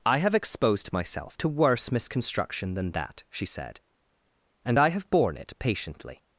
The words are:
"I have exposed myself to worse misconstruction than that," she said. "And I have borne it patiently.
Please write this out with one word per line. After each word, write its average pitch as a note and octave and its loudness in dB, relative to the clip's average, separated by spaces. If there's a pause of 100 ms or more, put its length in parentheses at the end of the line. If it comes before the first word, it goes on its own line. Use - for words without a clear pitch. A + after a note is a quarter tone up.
"I B2 4
have G3 2
exposed - 2
myself - -4
to - 0
worse D3 2
misconstruction A2+ -2
than F#2 -2
that," - -6
she - -6
said. B1 -8 (840)
"And B2 4
I D3+ 6
have F#3+ -6
borne A2 4
it - -14
patiently. D#2+ -6 (140)